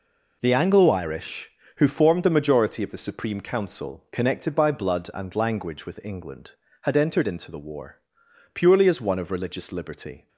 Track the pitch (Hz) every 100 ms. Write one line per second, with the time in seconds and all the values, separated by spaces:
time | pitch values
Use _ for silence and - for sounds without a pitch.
0 | _ _ _ _ 123 123 180 196 175 95
1 | 82 78 - - - _ _ - 139 -
2 | 156 175 180 160 139 127 107 - 98 -
3 | - - 113 101 - 120 98 - 69 69
4 | _ - 123 131 - 143 151 135 95 90
5 | 85 - 95 104 113 107 87 76 - -
6 | 107 92 80 65 - _ _ _ - 139
7 | 156 175 113 85 - 80 73 76 67 _
8 | _ _ _ _ _ - 175 190 190 165
9 | 107 92 85 92 92 - - 90 76 73
10 | 78 69 _